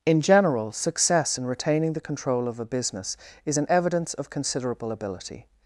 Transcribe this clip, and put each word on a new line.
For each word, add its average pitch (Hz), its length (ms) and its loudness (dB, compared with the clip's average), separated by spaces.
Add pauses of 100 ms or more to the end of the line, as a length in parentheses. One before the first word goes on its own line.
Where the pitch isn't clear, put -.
In 160 160 4
general, 151 520 4
success - 680 0
in 127 80 -6
retaining 156 480 0
the 156 80 -6
control 127 480 -2
of 117 100 -6
a 120 60 -6
business 113 540 -6 (260)
is 147 140 -2
an 147 100 0
evidence 175 460 2
of - 160 -8
considerable 123 640 -4
ability. 101 560 -8 (180)